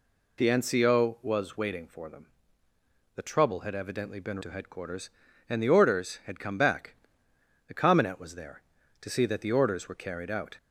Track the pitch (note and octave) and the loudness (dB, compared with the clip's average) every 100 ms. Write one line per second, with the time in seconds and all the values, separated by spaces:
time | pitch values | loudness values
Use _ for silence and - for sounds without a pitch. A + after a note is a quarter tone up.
0 | _ _ _ - A#2 B2 - B2+ A#2+ A#2+ | _ _ _ 0 2 2 2 2 6 6
1 | A#2 A2+ A#2+ G#2+ F#2+ - G#2 F2+ E2 - | 4 0 -2 -2 -2 -4 -4 -4 -10 -14
2 | D#2 D2 D#2 _ _ _ _ _ _ _ | -14 -14 -20 _ _ _ _ _ _ _
3 | _ - - - C#3+ F2+ G#2 G2 F#2+ G2+ | _ -14 -4 2 2 0 -6 -6 -6 -8
4 | G2+ G2+ F#2 G2 F2+ F#2+ - - E2+ F#2 | -8 -8 -8 -8 -8 -10 -10 -12 -8 -8
5 | - _ _ _ _ A2+ A2+ F#3 E3+ F#2 | -10 _ _ _ _ -2 4 6 6 2
6 | F#2 - - F#2+ A2 G2 C#3 D2+ - _ | -4 -14 -14 -10 -8 2 2 0 -10 _
7 | _ _ _ _ _ _ _ - E3 F3+ | _ _ _ _ _ _ _ 2 4 6
8 | G#2 F#2 E2+ F2 D#2 - _ _ _ _ | 4 -4 -14 -14 -14 -16 _ _ _ _
9 | A2 - A#2 G#2 G#2+ B2+ B2+ F2+ - F#2 | -6 0 0 0 0 2 2 0 -8 -12
10 | G2 F2 F2 G#2 D#2 - _ | -10 -8 -6 -6 -8 -16 _